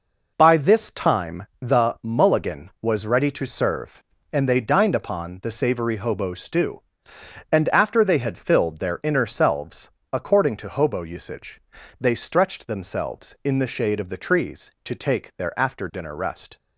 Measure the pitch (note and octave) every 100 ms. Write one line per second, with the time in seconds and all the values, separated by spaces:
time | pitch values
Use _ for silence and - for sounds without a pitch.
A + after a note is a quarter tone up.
0 | _ _ _ - D#3+ E3 C#3+ A3 - -
1 | E3 A2 E2+ E2+ G#2 _ A#2+ B2 A#2 -
2 | A2+ A#2 F#3+ A2+ G2 D2 E2 _ A2 G#2+
3 | G#2+ B2 C#3+ C#3 B2+ - A#2 D2 A1+ -
4 | _ _ _ D3 C3+ B2+ A2 D#3 G#3+ A#2+
5 | - F2+ E2+ F#2 A2+ - B2 A#2+ A#2 G#2+
6 | A#2 G2+ F#2+ F2 - E3+ B2+ - _ _
7 | _ - - - - D#3+ D3+ E3 G#3 A#3
8 | F#3+ D#3 A#2 F2 - D3+ E2+ D#2+ F#2 E2+
9 | D3+ C#3+ A2+ - D3+ D2 D#2 - - _
10 | _ C3 - G3+ D#3+ G#2+ G2 - D3 G2+
11 | E2 E2+ - C#2 - - _ - - _
12 | B2 A#2 - E3+ F#3 - - G2+ F2+ G2+
13 | C#2+ G#1+ - - C#3+ C3+ C3 - A2 G#2
14 | F#2 F#2 - F3 F#2 C#2 - _ - A#2+
15 | D3 A2+ - - F2 - C3 - F#2 F2+
16 | D#2+ D2 F2+ - - - _